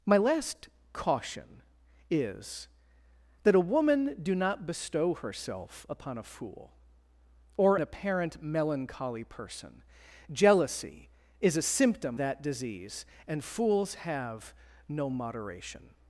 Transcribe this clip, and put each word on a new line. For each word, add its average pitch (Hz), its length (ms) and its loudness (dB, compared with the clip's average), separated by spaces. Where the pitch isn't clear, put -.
My 202 120 6
last 269 520 0
caution - 680 -4
is, 107 580 -4
that 202 120 8
a 190 40 10
woman 277 640 2
do 185 140 0
not 185 300 0
bestow 165 480 -2
herself - 760 -8
upon 135 280 -8
a 110 60 -10
fool, - 480 -12
or 196 240 8
apparent 180 600 -2
melancholy 135 840 -2
person; - 580 -14
jealousy 175 760 4
is 175 160 4
a 165 60 2
symptom 156 580 2
that 139 240 -2
disease, 117 640 -6
and 156 160 -4
fools 208 520 0
have 123 580 -6
no 143 200 -2
moderation. 113 840 -8